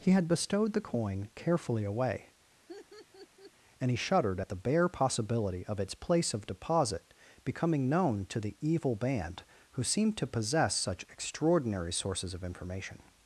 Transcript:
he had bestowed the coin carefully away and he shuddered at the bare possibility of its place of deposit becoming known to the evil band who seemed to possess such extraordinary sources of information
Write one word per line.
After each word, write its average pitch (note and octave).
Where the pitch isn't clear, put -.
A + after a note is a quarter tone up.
he F#3+
had F#3
bestowed G3+
the G#3+
coin G#2
carefully B2+
away G#2+
and B2+
he B2
shuddered A2
at F#2+
the F2+
bare E3
possibility A2
of G#2
its G2
place -
of G#2
deposit G#2+
becoming C#3
known C#3
to -
the G#2+
evil D3+
band G#2
who B2
seemed G#3+
to D3+
possess A#2+
such -
extraordinary A#2
sources F#2
of F#2
information F2+